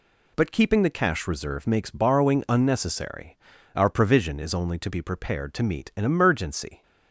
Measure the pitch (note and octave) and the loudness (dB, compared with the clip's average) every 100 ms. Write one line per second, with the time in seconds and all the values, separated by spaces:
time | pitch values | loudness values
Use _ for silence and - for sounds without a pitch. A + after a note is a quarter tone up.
0 | _ _ _ - D#3+ - A3 A3 F3+ - | _ _ _ -2 -2 2 4 4 2 0
1 | F#2+ D#2+ - D#2 D2 C#2 - A2 - - | -2 -2 -4 -4 -4 -6 -2 -2 -2 0
2 | A2+ C#3 C#3+ C#3 - A#2+ C3 C3 E2+ - | 2 4 4 2 2 2 2 0 -2 -6
3 | - - - _ _ - _ - G2 - | -8 -12 -18 _ _ -20 _ 0 2 2
4 | G#2+ C3 D#2+ C#2+ D#2 F2+ F2 F2 - F2 | 4 4 2 -6 -4 -2 -2 -4 -4 -6
5 | E2 F#2 - D2+ C#2+ - A#2 D2+ - - | -6 -8 -6 -6 -6 -4 -2 -4 -8 -4
6 | A2 E3+ F3+ C#3 D#2+ - - - _ _ | -2 4 2 2 -4 -8 -10 -16 _ _
7 | _ | _